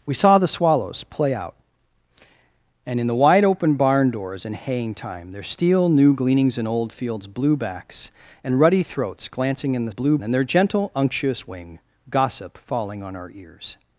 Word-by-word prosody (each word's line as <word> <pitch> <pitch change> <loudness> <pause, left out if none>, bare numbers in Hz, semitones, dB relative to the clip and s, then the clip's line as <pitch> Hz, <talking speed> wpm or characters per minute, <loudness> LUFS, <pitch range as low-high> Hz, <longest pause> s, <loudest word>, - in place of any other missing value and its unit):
We 140 - -3
saw 195 +4 +7
the 180 - +2
swallows 160 -3 0
play 145 -3 -2
out 120 - -9 1.3
and 125 -1 -3
in 120 - -2
the 120 0 -1
wide 150 +10 +6
open 180 -6 +2
barn 135 -1 +3
doors 95 -5 -8
in 110 -1 -8
haying 115 -1 -6
time, 90 -1 -12
their 100 +1 -13
steel 180 - +1
NEW 145 -3 +5
GLEANINGS 130 -1 +1
IN 115 - -3
OLD 115 0 -3
FIELDS 115 -6 -8
blue 135 +10 0
backs 90 - -9 0.3
and 130 0 -1
ruddy 170 +5 +5
throats 140 -6 -6
glancing 135 +1 -3
in 120 -2 -3
the 115 - -7
blue, 135 +8 0
and 115 +4 -3
their 130 +1 +2
gentle, 195 +8 +1
unctuous 135 -1 -2
wing 85 -3 -15 0.3
gossip - - -2
falling 105 -4 -6
on 95 -1 -11
our 90 -1 -13
ears. 85 -4 -13
130 Hz, 180 wpm, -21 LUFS, 110-145 Hz, 1.3 s, saw